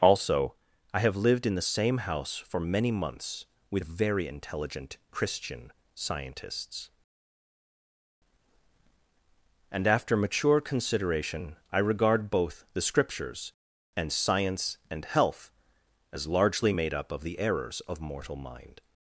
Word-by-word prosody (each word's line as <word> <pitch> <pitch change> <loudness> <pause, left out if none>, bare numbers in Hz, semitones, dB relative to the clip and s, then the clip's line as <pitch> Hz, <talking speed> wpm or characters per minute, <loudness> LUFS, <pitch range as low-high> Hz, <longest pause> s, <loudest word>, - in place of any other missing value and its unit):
Also, 90 -7 +6 0.4
I - - +2
have 115 -3 +4
lived 120 +5 +4
in 105 -4 +2
the 90 - -1
same 115 +8 +2
house 80 - -4
for 90 - -2
many 100 +8 +1
months 105 -5 -4 0.2
with 95 -2 -1
very 95 +2 0
intelligent 70 -1 -8
Christian - - -4 0.2
Scientists. 70 -2 -6 2.8
And 95 +1 0
after 115 +2 +5
mature 145 +8 +4
consideration 100 - -1 0.2
I - - +4
regard 110 +1 +4
both 85 -6 0
the - - -2
Scriptures - - 0 0.4
and 80 -4 -1
"Science 95 -1 +1
and - - -7
Health" - - +2 0.6
as 70 +3 -5
largely 100 +5 +4
made 80 -5 +1
up 70 -1 -4
of 75 - -6
the 85 +1 -7
errors - - -1
of 90 -3 -7
mortal 70 -2 -8
mind. 65 -3 -14
95 Hz, 125 wpm, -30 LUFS, 80-110 Hz, 2.8 s, Also